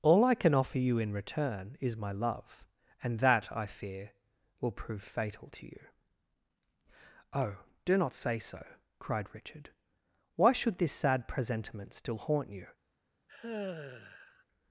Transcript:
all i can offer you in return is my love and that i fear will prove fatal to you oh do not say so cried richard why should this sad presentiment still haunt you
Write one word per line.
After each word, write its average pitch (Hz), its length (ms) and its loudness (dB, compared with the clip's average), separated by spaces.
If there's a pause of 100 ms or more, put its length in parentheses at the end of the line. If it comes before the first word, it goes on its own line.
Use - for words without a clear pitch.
all 180 220 8
i 254 80 4
can 165 220 6
offer 135 240 2
you 123 180 4
in 107 160 0
return 104 680 -4
is 120 160 -2
my 107 160 -4
love - 540 -4 (380)
and 120 160 -2
that 120 360 4
i 107 120 -4
fear 98 460 -10 (460)
will 123 120 -2
prove 104 320 -8
fatal - 460 -6
to - 180 -16
you - 120 -16 (1500)
oh 113 240 -2 (280)
do 185 120 4
not 156 180 2
say 117 240 -2
so - 260 -10 (320)
cried - 380 -4
richard - 340 -16 (680)
why 220 180 6
should 214 240 -2
this 170 160 0
sad 131 340 0
presentiment 113 680 -6
still 113 240 -6
haunt 147 320 -2
you 95 180 -12 (2000)